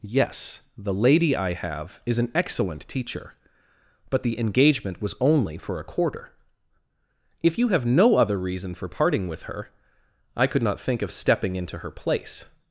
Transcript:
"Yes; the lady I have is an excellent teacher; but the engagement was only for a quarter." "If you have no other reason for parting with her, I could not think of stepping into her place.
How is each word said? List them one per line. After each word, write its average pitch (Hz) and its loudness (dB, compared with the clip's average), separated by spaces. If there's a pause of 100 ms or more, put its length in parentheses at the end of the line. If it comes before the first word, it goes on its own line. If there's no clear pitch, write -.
"Yes; - -2 (120)
the 98 -2
lady 143 4
I 92 -2
have 78 -8
is 117 2
an 120 0
excellent 95 -2
teacher; - -8 (720)
but 131 0
the 117 -2
engagement 120 2
was 101 -4
only 123 2
for 90 -6
a 78 -8
quarter." - -4 (1080)
"If 165 2
you 240 2
have 165 2
no 170 6
other 104 2
reason 92 -4
for 90 -8
parting 147 0
with 82 -8
her, - -10 (680)
I 131 2
could 135 0
not 104 0
think 123 -2
of 92 -6
stepping 104 0
into 90 -6
her 82 -8
place. - -4 (240)